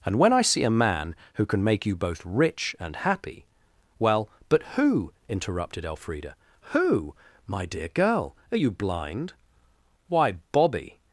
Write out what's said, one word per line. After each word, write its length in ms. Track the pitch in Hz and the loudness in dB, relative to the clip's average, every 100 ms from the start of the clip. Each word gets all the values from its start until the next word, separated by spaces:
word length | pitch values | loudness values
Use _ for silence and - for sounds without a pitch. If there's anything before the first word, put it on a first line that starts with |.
And 120 | - 107 | 0 4
when 160 | 202 | 6
I 80 | 254 | 6
see 220 | 233 - | 2 2
a 80 | 120 | 2
man 440 | 113 117 82 78 80 - | 4 2 0 -6 -12 -12
who 100 | - | -4
can 180 | 107 101 | 0 2
make 220 | 107 107 | 2 2
you 100 | 107 | 0
both 300 | 92 92 92 | -2 -4 -4
rich 500 | 87 104 160 - - - | -6 0 0 0 -8 -8
and 160 | 85 | -10
happy, 500 | - 185 190 - - _ _ _ _ _ _ | -4 -2 -2 -6 -16 _ _ _ _ _ _
well," 320 | 110 107 107 _ - | 2 2 -2 _ 2
"But 140 | - - | 2 2
who?" 380 | - 294 180 90 _ - | 0 2 2 -2 _ -6
interrupted 560 | 98 - 87 80 - | -6 -4 -6 -6 -8
Elfrida. 500 | 80 78 - 76 73 - _ _ - | -8 -8 -8 -10 -10 -16 _ _ -4
"Who? 420 | 302 370 117 76 - - _ | 0 2 0 -2 -14 -20 _
My 220 | - 98 92 | -8 -6 -6
dear 220 | - 82 | -8 -6
girl, 460 | - 202 226 78 _ _ | 0 2 0 -4 _ _
are 60 | |
you 160 | 233 135 | 0 0
blind! 640 | 95 101 87 73 98 180 - _ _ _ _ _ _ _ | 0 -4 -4 -6 -8 -8 -12 _ _ _ _ _ _ _
Why, 300 | 170 139 87 _ | 2 2 0 _
Bobby!" 460 | 143 160 101 - - _ | 2 4 0 -8 -20 _